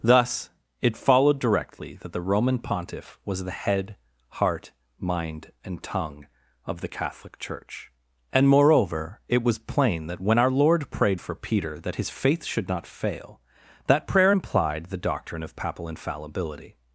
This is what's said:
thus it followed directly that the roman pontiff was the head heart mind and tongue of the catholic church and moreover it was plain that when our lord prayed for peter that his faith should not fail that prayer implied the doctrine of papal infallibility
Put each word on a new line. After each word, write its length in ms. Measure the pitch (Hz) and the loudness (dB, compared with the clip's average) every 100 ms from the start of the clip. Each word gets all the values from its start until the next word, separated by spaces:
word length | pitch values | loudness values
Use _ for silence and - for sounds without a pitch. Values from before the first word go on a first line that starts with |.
thus 460 | 113 123 120 - - _ _ _ | 6 4 4 -6 -12 _ _ _
it 160 | 123 - | -2 0
followed 420 | - 127 143 139 | 4 6 6 2
directly 560 | 120 95 - - 76 82 | 2 2 0 -12 -12 -10
that 100 | 82 | -6
the 100 | 90 | -4
roman 360 | 87 101 123 123 | 0 2 2 0
pontiff 640 | - 98 87 - - - | -2 -4 -4 -10 -12 -12
was 200 | - 95 | -6 -4
the 80 | 92 | -4
head 460 | - - 98 98 104 _ _ _ | -4 0 0 -2 -14 _ _ _
heart 420 | - 98 82 - _ _ _ | 0 0 0 -10 _ _ _
mind 540 | 90 87 82 78 - _ | -2 -2 -2 -8 -12 _
and 200 | - 87 | -10 -10
tongue 420 | - 98 80 73 69 _ _ _ | -4 -4 -4 -8 -20 _ _ _
of 160 | - 85 | -8 -6
the 60 | 85 | -6
catholic 500 | - 78 - - - | -6 -8 -8 -20 -14
church 540 | - 76 - - - _ _ _ _ | -10 -10 -10 -16 -16 _ _ _ _
and 160 | 135 139 | 2 6
moreover 720 | 139 147 147 92 80 80 104 - | 6 6 4 2 -2 -6 -12 -2
it 160 | 120 | 2
was 160 | 117 113 | 2 0
plain 480 | - - 127 85 78 | -2 0 2 0 -4
that 120 | 85 | -4
when 200 | 95 113 | 2 4
our 100 | 131 | 4
lord 400 | 131 147 170 143 | 4 4 2 -2
prayed 320 | - 110 95 | 0 2 2
for 160 | - | -4
peter 460 | 82 - 107 80 78 | -10 -2 -2 -2 -6
that 160 | 90 - | -6 -4
his 120 | 101 | -6
faith 360 | - - - | 0 0 0
should 240 | - - 92 | -2 -4 -2
not 180 | 90 - | -6 -6
fail 540 | - 107 80 - - _ _ - - - | -6 -4 -4 -12 -20 _ _ -20 -10 0
that 200 | 147 - | 0 2
prayer 240 | 190 185 | 4 4
implied 600 | 202 - 98 80 78 87 | 2 2 0 0 -4 -6
the 80 | 92 | -4
doctrine 440 | 87 76 - 80 | -2 -4 -6 -8
of 140 | 80 - | -8 -6
papal 320 | 85 - 85 | -8 -6 -10
infallibility 880 | 80 - 76 76 95 82 71 71 _ _ | -8 -8 -8 -8 -4 -4 -6 -14 _ _